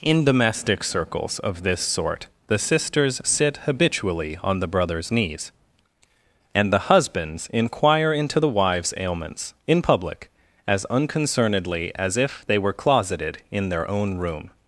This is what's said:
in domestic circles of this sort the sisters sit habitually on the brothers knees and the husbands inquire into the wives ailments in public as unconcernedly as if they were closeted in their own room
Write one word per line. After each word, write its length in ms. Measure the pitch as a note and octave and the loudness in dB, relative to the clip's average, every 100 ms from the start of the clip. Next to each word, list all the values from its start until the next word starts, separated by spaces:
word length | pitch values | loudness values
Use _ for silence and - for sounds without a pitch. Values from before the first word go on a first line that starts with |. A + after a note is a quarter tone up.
in 240 | D3+ D#3+ | 4 4
domestic 580 | C#3+ C3 A2+ - - G2 | 6 6 4 2 0 0
circles 540 | - F#2 D#2+ - - - | 0 -2 -2 -4 -6 -4
of 220 | G#2+ F2 | -6 -2
this 180 | F#2 F2+ | -2 -2
sort 460 | - - E2 D#2+ - _ - | -2 -2 -2 -4 -12 _ -2
the 100 | G#2+ | -2
sisters 640 | - D#3+ - D#3 C#3 B2+ | 2 0 2 0 0 0
sit 340 | - - D3 - | -2 2 0 0
habitually 680 | - C3 E3+ - G2+ E2 D#2 D#2 | -4 2 2 2 -2 -2 -4 -4
on 180 | F#2 F#2+ | -2 0
the 80 | F2 | 0
brothers 440 | F#2 F2 E2 - | 0 0 -2 0
knees 400 | A#2 F#2 D2+ - _ _ _ _ _ _ _ _ _ _ | 0 0 -6 -14 _ _ _ _ _ _ _ _ _ _
and 180 | G2+ G#2 | 0 4
the 160 | G2 - | 2 6
husbands 640 | F#3 - F#2 D#2+ E2 - | 4 4 -4 -6 -8 -4
inquire 580 | A#2 A2+ - D3+ D#3 D#3 | 0 0 2 4 4 2
into 300 | D3+ D3 D#3+ | 0 0 2
the 80 | D3+ | 2
wives 460 | G#2 F#2+ F2+ F2 - | 2 2 2 -2 -4
ailments 580 | F#2 E2+ D#2 - - _ - | -4 -4 -6 -10 -14 _ 0
in 160 | E3+ | 2
public 480 | E3 A#2 F2 - - _ _ _ - | 4 2 0 -10 -16 _ _ _ -2
as 160 | G2 | -2
unconcernedly 1040 | - B2 D3 D#3 D3 - A2+ G2+ F2 E2+ E2+ - | 0 -2 0 -2 -2 0 2 0 -2 -4 -6 -4
as 200 | F#2+ G2+ | -2 0
if 280 | C#3 - - | -2 -4 -2
they 100 | G#2 | 0
were 160 | G2 | 0
closeted 680 | - D3+ C3 F#2+ F2 D#2 - _ | 0 2 2 2 -4 -4 -8 _
in 200 | G2+ G2 | -4 -2
their 200 | E2+ E2 | -2 -2
own 280 | G2+ G2+ F#2 | -2 -2 -2
room 320 | F2 D#2 E2 _ | -4 -6 -12 _